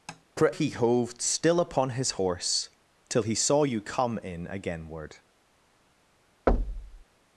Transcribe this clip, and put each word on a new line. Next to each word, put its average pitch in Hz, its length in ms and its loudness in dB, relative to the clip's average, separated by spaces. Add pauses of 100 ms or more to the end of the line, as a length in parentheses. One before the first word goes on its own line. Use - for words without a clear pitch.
(380)
For - 180 4
he 139 220 0
hoved 120 500 2
still 170 400 2
upon 135 300 0
his 123 200 -2
horse - 580 -2 (380)
till 117 160 2
he 110 120 0
saw 147 280 2
you 123 160 0
come 120 380 -2
in 87 300 -8
againward. 80 720 -8 (2250)